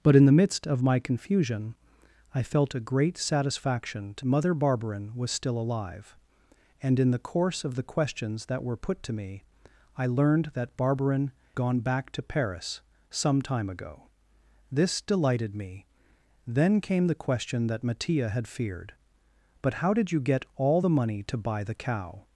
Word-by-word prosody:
But 150 -2 +8
in 140 0 +12
the 135 - +9
midst 180 +7 +6
of 140 -4 0
my 130 -1 +4
confusion 120 - -1 0.6
I 130 - 0
felt 140 +3 +1
a - - -2
great 135 +9 +1
satisfaction 130 -8 -2
to 135 - -11
Mother 150 +8 +3
Barberin 115 -9 -1
was 125 -1 -4
still 130 -4 -1
alive, 110 -5 -6 0.7
and 130 -1 +3
in 130 -1 +5
the 125 - -1
course 175 +5 -1
of 135 -5 -4
the 130 - -3
questions 115 -7 -3
that 130 0 -4
were 120 -1 -3
put 190 - -5
to 125 - -6
me 100 -2 -9 0.5
I 130 - -1
learned 150 +5 +3
that 120 -1 -5
Barberin 135 +1 +1 0.2
gone 125 -1 0
back 130 +2 -2
to - - -6
Paris 105 - -3 0.3
some 140 -2 +2
time 120 -7 -3
ago. 90 - -13 0.7
This 165 +7 +2
delighted 130 - +1
me. 95 -2 -11 0.6
Then 160 - +4
came 180 -2 +1
the 165 - +2
question 125 -3 -2
that 115 +2 -4
Mattia 120 +1 -1
had 115 0 -3
feared. 100 -10 -7 0.7
"But 135 - +1
how 180 +6 +2
did 225 -5 +1
you 160 -2 +1
get 130 0 0
all 145 +6 +4
the 185 0 +3
money 115 -9 +1
to 100 - -5
buy 110 -2 -3
the 110 +2 -6
cow?" 100 -5 -6
130 Hz, 170 wpm, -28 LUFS, 115-145 Hz, 0.7 s, in